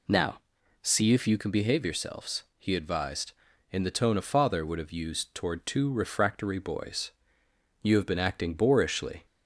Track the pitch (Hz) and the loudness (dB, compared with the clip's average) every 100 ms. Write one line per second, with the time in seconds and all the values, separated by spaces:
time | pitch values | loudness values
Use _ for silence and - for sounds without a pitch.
0 | - 101 78 - _ _ _ _ - - | 2 2 2 -4 _ _ _ _ -2 2
1 | 110 123 - 107 104 104 107 147 85 - | 4 4 4 0 0 0 2 0 -2 -6
2 | - - - - _ _ - 90 78 82 | -8 -10 -8 -10 _ _ -2 -2 0 -2
3 | 71 - - _ _ _ _ 95 92 - | -2 -6 -8 _ _ _ _ -2 -2 2
4 | 117 101 - 139 139 90 78 82 78 82 | 2 2 2 2 2 0 -2 -4 -4 -6
5 | 80 80 - - 87 85 - 135 139 123 | -4 -6 -8 -6 -4 -4 -2 -2 0 0
6 | - - 101 - 104 95 - - - - | -2 2 0 0 -4 -4 -4 -6 -6 -8
7 | - _ _ _ _ _ _ _ 107 107 | -8 _ _ _ _ _ _ _ 4 4
8 | 95 90 92 - 85 82 113 135 78 - | 4 0 0 0 -4 2 4 4 2 -2
9 | - - _ _ | -6 -10 _ _